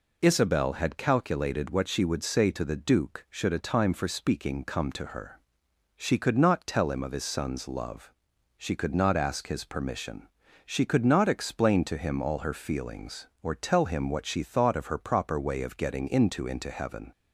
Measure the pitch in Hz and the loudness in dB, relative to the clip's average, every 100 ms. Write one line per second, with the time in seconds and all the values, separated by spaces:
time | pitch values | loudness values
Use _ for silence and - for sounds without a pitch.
0 | _ _ 170 170 101 78 67 67 82 - | _ _ 4 6 4 4 2 0 -2 -2
1 | - 127 - 73 71 67 69 92 92 - | 0 0 2 -2 0 -2 -2 -2 0 0
2 | 87 80 - - 104 - 73 73 - 117 | 2 0 0 2 2 2 -4 -2 2 2
3 | 67 - _ - 101 82 - 120 104 85 | 2 -10 _ -2 -2 -2 0 2 2 0
4 | 90 - - 113 - 67 65 - 71 - | -4 -2 0 0 -2 -6 -4 -2 -2 -4
5 | 71 60 - - _ _ _ _ _ _ | -10 -10 -12 -18 _ _ _ _ _ _
6 | - 120 131 117 170 180 - - 78 65 | 0 2 2 4 4 4 0 0 0 -2
7 | 65 67 - - 67 65 - 65 60 55 | -4 -6 -4 -4 -4 -6 -6 -8 -8 -10
8 | - _ _ _ _ _ - 95 82 82 | -18 _ _ _ _ _ -6 -4 0 4
9 | 95 85 71 - - 76 - 78 65 58 | 4 4 0 -4 -6 -8 -6 -6 -4 -6
10 | - 52 - _ _ - - - 135 143 | -10 -12 -16 _ _ -20 -8 -2 2 4
11 | 120 160 208 101 - - 113 98 78 78 | 6 6 4 0 -6 2 4 4 2 -2
12 | 82 69 65 76 78 71 - 73 60 53 | -2 -2 -2 -2 -4 -6 -4 -4 -4 -10
13 | 55 - - _ 80 78 - 180 120 78 | -12 -14 -18 _ -6 -6 2 2 2 -2
14 | 69 73 - 87 78 127 123 80 - 78 | -2 -2 -4 -6 -2 2 2 2 -4 -6
15 | - 107 - 76 69 67 64 - 73 67 | 0 -2 0 -2 -2 -2 -4 -4 -4 -2
16 | - 131 104 - 64 64 71 - 65 55 | 0 4 4 2 -6 -6 -8 -8 -8 -8
17 | 53 _ _ | -14 _ _